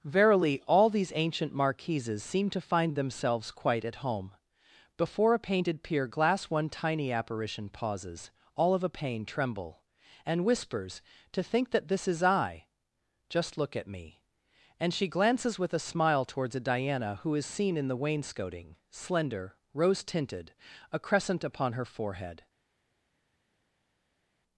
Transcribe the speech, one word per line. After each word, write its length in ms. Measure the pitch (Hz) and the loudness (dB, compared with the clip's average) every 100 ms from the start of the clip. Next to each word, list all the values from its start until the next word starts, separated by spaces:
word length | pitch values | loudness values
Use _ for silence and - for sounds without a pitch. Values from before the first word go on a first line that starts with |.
Verily, 580 | 147 180 214 196 160 139 - | 0 6 8 8 6 2 4
all 220 | 175 220 | 6 6
these 220 | 208 185 | 4 0
ancient 380 | 156 160 - 156 | 0 0 0 -4
marquises 680 | 135 139 131 - 151 117 104 | 2 0 0 -2 -2 0 -4
seem 260 | - 185 202 | 0 0 0
to 120 | 185 | -2
find 340 | - 170 165 | 0 2 2
themselves 560 | 143 135 - 131 117 110 | 0 -2 0 0 0 -4
quite 340 | - 143 117 | -2 0 0
at 100 | 113 | -2
home. 380 | - 135 107 95 - _ _ _ - _ - | -6 -4 -4 -6 -16 _ _ _ -20 _ -4
Before 360 | 170 - 220 | -4 2 4
a 60 | 233 | 4
painted 440 | - 190 175 156 | 2 0 0 -4
pier 240 | - 151 131 | -2 -2 0
glass 420 | 156 156 196 - | 2 2 2 -2
one 200 | 156 156 | -2 -2
tiny 420 | - 160 160 135 | -2 -2 -2 -2
apparition 580 | 117 - 110 110 - 101 | -2 -2 -6 -6 -8 -10
pauses, 640 | - 113 101 92 85 - _ _ | -6 -4 -4 -8 -12 -16 _ _
all 180 | - 170 | 0 2
of 100 | 185 | 4
a 60 | 180 | 0
pain 360 | - 143 113 | -4 -6 -4
tremble, 580 | 107 - 131 101 85 - _ _ _ - | -6 -2 -2 -4 -10 -14 _ _ _ -10
and 200 | - 170 | -4 0
whispers,' 560 | 190 247 - 113 95 - _ - _ | 2 0 -2 -6 -6 -12 _ -20 _
To 100 | - | -6
think 280 | 180 233 254 | 0 0 2
that 160 | 220 151 | 0 0
this 200 | 190 - | -2 0
is 140 | 165 | 2
I! 460 | 180 190 104 82 _ _ _ _ _ _ _ | 4 4 0 -6 _ _ _ _ _ _ _
just 300 | 165 170 - | -2 -2 -4
look 180 | 143 117 | -2 -4
at 120 | 101 | -8
me!" 340 | 95 80 _ _ _ _ _ _ _ | -12 -14 _ _ _ _ _ _ _
and 140 | 170 | -2
she 140 | - 190 | 0 -2
glances 500 | 170 214 254 247 196 | 2 2 4 -2 -2
with 160 | 175 | -2
a 60 | 165 | -2
smile 440 | - 170 160 143 | -4 2 4 4
towards 320 | 127 - 127 131 | 0 -2 -2 -2
a 40 | |
Diana 560 | 123 123 135 135 107 101 | -2 0 0 -2 -2 -4
who 120 | 160 | -2
is 120 | 151 139 | -2 -2
seen 300 | - 202 165 | -2 0 0
in 120 | 135 | -2
the 80 | 123 | -2
wainscoting, 800 | 147 151 139 - 92 87 87 82 _ | -2 -2 -4 -6 -8 -8 -16 -20 _
slender, 680 | - - 175 151 104 95 _ _ | -18 -4 -2 -2 -4 -8 _ _
rose 300 | 139 175 196 | 0 2 2
tinted, 500 | - 170 135 95 80 _ - - - | -2 -4 -4 -6 -12 _ -20 -20 -8
a 60 | 156 | -8
crescent 460 | - 196 - 175 | 2 2 2 -2
upon 300 | 147 - 131 | -2 -2 -2
her 100 | 117 | -2
forehead. 600 | 123 - 104 92 90 85 _ _ _ _ _ _ _ _ _ _ _ _ _ _ _ _ _ _ _ _ _ | -8 -6 -6 -6 -10 -12 _ _ _ _ _ _ _ _ _ _ _ _ _ _ _ _ _ _ _ _ _